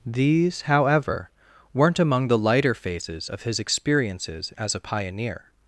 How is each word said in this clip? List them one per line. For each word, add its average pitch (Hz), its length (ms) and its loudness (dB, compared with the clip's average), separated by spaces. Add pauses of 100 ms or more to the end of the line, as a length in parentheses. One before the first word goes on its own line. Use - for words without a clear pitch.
These, 151 560 2
however, 143 680 2 (440)
weren't 156 260 4
among 135 280 2
the 120 100 4
lighter 120 360 2
phases 85 560 -8
of - 160 -10
his 110 160 -4
experiences 104 960 -2
as 110 180 -6
a - 60 -4
pioneer. 101 640 -6 (240)